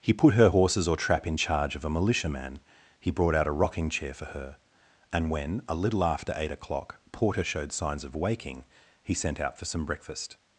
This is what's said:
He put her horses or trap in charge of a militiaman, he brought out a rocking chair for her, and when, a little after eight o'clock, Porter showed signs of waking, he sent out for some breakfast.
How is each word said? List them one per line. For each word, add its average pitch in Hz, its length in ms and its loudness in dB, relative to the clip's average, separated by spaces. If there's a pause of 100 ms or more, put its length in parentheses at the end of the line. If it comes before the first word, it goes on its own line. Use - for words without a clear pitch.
He 113 120 4
put 139 200 8
her 110 160 10
horses 92 400 4
or 82 80 4
trap - 320 0
in 80 100 -2
charge 73 400 -2
of 71 80 -8
a 78 60 -4
militiaman, 78 720 -2 (400)
he 92 120 -2
brought 82 240 2
out 78 120 4
a 76 40 -2
rocking 80 380 0
chair 69 240 -6
for 76 120 -12
her, 69 320 -12 (540)
and 82 200 0
when, 78 360 -4
a 82 80 -4
little 95 280 0
after 80 320 -2
eight 78 160 -4
o'clock, - 480 -8 (120)
Porter 95 320 -2
showed 76 300 -6
signs 73 300 -4
of 69 120 -14
waking, 78 500 -6 (380)
he - 100 -2
sent 78 260 -2
out 69 200 -4
for - 80 -14
some 80 200 -4
breakfast. - 520 -8 (220)